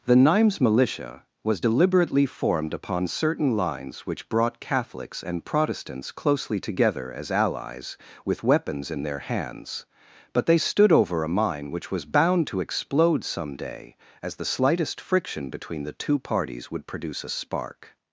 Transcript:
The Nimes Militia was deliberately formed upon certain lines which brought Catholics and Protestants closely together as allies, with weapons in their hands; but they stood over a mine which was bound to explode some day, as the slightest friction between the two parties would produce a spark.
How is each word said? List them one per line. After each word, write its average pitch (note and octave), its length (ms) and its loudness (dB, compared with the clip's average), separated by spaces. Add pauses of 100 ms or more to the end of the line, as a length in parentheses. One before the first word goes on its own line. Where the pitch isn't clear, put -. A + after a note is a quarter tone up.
The B2 100 6
Nimes F#3+ 440 6
Militia G#2+ 640 2 (180)
was G#2 180 0
deliberately C#3+ 680 4
formed E2 480 -2
upon F2+ 360 -4
certain D3+ 480 0
lines C2+ 500 -4
which E2+ 220 -6
brought A2+ 320 0
Catholics - 640 -6
and F2 180 -4
Protestants F2+ 680 -4
closely C#3 480 0
together F2+ 500 0
as D2+ 220 -6
allies, C2 640 -2 (280)
with F#2+ 200 -2
weapons E2+ 460 0
in C#2+ 120 -4
their C#2+ 160 -4
hands; C2 680 -6 (460)
but B2 140 0
they E3 120 6
stood G3+ 340 4
over F2+ 320 4
a D#2 40 -2
mine D#2+ 440 -2
which E2+ 180 -6
was E2+ 140 -4
bound D#3+ 420 2
to F#2+ 140 -2
explode D3+ 640 0
some D2 320 -6
day, A#1 400 -10 (260)
as F2+ 140 -6
the E2 80 -6
slightest D3 560 0
friction E2+ 480 -2
between D2 340 -6
the D2 160 -8
two D3 180 0
parties D2 540 -4
would D#2 160 -6
produce D#2 380 -8
a C2+ 40 -10
spark. - 680 -8 (160)